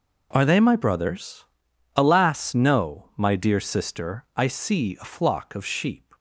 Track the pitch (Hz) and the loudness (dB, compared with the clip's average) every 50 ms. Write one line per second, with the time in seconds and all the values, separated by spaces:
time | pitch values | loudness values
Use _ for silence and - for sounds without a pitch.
0 | _ _ _ _ _ _ - 135 135 135 170 202 226 240 240 226 - 110 92 85 | _ _ _ _ _ _ 0 2 4 4 6 6 6 4 4 2 2 0 0 0
1 | 85 - 185 - - - - - _ _ _ _ _ _ _ _ _ _ _ - | -2 -4 -4 -6 -12 -16 -18 -20 _ _ _ _ _ _ _ _ _ _ _ 2
2 | 139 147 170 185 185 165 143 - - - - 120 123 143 143 117 87 76 73 - | 4 4 4 4 4 2 0 -2 -8 -4 0 2 2 4 4 2 0 -2 -8 -14
3 | - _ _ - 104 101 101 95 95 107 104 98 - - - 104 - - - - | -18 _ _ -2 0 0 0 2 2 0 0 0 -2 -2 -4 -4 -4 -4 -8 -8
4 | 85 82 95 120 _ _ _ - 127 135 - - - - 214 175 123 98 90 - | -8 -8 -8 -10 _ _ _ -4 -2 -2 -4 -8 -4 -4 -2 -2 -2 -4 -6 -8
5 | - - - - 175 147 98 71 - _ - 101 92 - - - - 143 95 - | -14 -18 -8 -2 -2 -2 -2 -2 -8 _ -14 -12 -10 -8 -8 -6 -6 -8 -8 -8
6 | _ _ - _ | _ _ -20 _